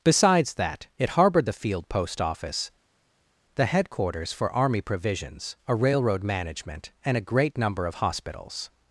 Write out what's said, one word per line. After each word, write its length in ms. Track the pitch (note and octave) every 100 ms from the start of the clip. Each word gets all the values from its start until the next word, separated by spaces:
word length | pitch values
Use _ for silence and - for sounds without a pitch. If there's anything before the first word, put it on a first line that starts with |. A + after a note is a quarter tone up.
Besides 520 | E3 D#3 G3 F3+ C#3
that 320 | - F2 D2+ - _
it 120 | B2+
harbored 360 | - G3 E3+
the 80 | A#2
field 380 | - A2+ F#2 -
post 320 | G2+ F2 -
office, 500 | E2 D#2 E2 - - _ _ _ _ _ _ _ _
the 100 | -
headquarters 680 | A2+ F3+ F#3+ - F#2 E2 E2
for 180 | - G#2
army 300 | A#2+ C3+ A2
provisions, 720 | - G2 G#2 F#2+ C#2 - - - -
a 80 |
railroad 480 | A#2 C3 C#3 A#2+ F#2+
management, 720 | G2+ F#2+ E2+ D#2 - D2+ - _ C#3
and 100 | A#2+
a 60 |
great 340 | F#2+ B2 D3+ B2
number 300 | A2 F#2+ F2
of 100 |
hospitals. 760 | - G2 - - - F#2+ - - _ _